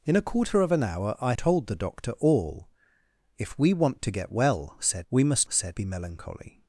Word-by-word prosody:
In 155 Hz, +3 st, +1 dB
a 205 Hz, -, +5 dB
quarter 235 Hz, -2 st, +1 dB
of 180 Hz, -2 st, +1 dB
an 170 Hz, -4 st, +3 dB
hour 100 Hz, +1 st, -4 dB
I 125 Hz, -1 st, +1 dB
told 170 Hz, -6 st, +1 dB
the 105 Hz, -, -5 dB
doctor 120 Hz, -, -7 dB
all. 150 Hz, -1 st, +1 dB, 0.7 s
"If -, -, -9 dB
we 165 Hz, +7 st, +5 dB
want 160 Hz, -7 st, 0 dB
to 115 Hz, -, -3 dB
get 95 Hz, -3 st, -7 dB
well," -, -, 0 dB
said 85 Hz, -2 st, 0 dB
"we 130 Hz, +2 st, +4 dB
must 140 Hz, -4 st, +3 dB
said 85 Hz, -4 st, 0 dB
be 105 Hz, -, -6 dB
melancholy." 90 Hz, -3 st, -11 dB
130 Hz, 205 wpm, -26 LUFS, -, 0.7 s, a